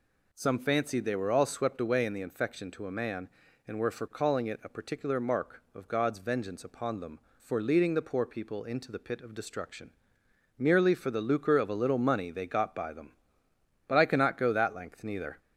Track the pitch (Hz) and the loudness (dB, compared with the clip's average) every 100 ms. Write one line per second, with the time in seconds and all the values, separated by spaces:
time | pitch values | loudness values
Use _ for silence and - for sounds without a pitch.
0 | _ _ _ - 139 127 135 147 143 127 | _ _ _ -4 -2 0 2 0 2 -2
1 | 110 101 98 127 139 - 135 - 117 123 | 0 0 2 4 2 0 -2 0 0 2
2 | 113 101 90 - 117 - 95 - 101 98 | 2 -4 -8 -4 -6 -4 -12 -10 -8 -4
3 | 117 92 92 _ - _ - 110 113 - | -4 -6 -10 _ -20 _ -10 -2 -2 -2
4 | 110 - 147 135 113 107 - - - 147 | -10 -2 0 2 -2 -6 -10 -14 -8 -6
5 | 143 131 120 117 - - _ 104 95 113 | -2 -2 0 -2 -2 -14 _ -18 -4 0
6 | 117 104 98 123 98 90 92 - 117 107 | 0 -2 -4 -4 -4 -10 -14 -6 -6 -4
7 | 85 78 _ _ - 160 107 165 175 156 | -8 -14 _ _ -4 -2 4 4 4 0
8 | 151 131 117 117 107 104 117 127 - 101 | 0 -2 -2 -6 -8 -8 -6 -8 -6 -12
9 | - 120 123 110 - 107 87 - - _ | -8 -8 -8 -12 -8 -8 -8 -12 -18 _
10 | _ _ _ _ _ - 135 180 185 165 | _ _ _ _ _ 0 4 6 6 2
11 | 135 113 110 147 156 147 101 104 127 131 | 0 -2 2 2 4 4 4 0 2 4
12 | 127 120 87 85 90 110 107 - 82 78 | 4 2 -2 -6 -2 0 0 -2 -6 -8
13 | 71 _ _ _ _ _ _ _ - 135 | -16 _ _ _ _ _ _ _ 2 4
14 | 160 139 135 - 127 107 110 90 90 - | 6 4 4 2 2 4 2 0 -12 -10
15 | 110 101 78 - _ | -6 -6 -6 -10 _